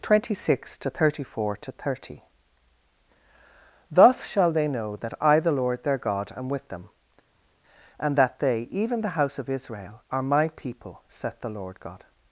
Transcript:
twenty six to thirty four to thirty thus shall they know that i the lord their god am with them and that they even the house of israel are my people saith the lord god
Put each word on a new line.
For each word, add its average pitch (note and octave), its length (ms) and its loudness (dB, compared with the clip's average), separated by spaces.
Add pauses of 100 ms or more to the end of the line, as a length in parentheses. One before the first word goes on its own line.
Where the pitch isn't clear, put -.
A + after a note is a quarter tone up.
twenty G#3+ 520 2
six - 260 -4
to C#3 100 -4
thirty D3 400 -2
four G#2 280 -4
to - 140 -12
thirty - 520 -8 (1700)
thus G3+ 340 8
shall F3+ 240 2
they D#3 160 2
know A2+ 300 -2
that A2+ 240 -8
i D3+ 200 6
the D#3+ 120 2
lord B2+ 320 -2
their C#3 140 0
god G2+ 400 -4
am B2+ 100 -8
with C3+ 220 -6
them F#2+ 180 -12 (1080)
and D3 200 -2
that C3 240 2
they A#2+ 220 0
even A3 400 -4
the F3+ 120 -4
house D3 240 0
of B2+ 100 -8
israel A2 600 -8
are C3 120 -2
my D3 260 2
people - 580 -12
saith - 320 -8
the A#2+ 100 -8
lord F#2+ 300 -10
god F#2 260 -16 (260)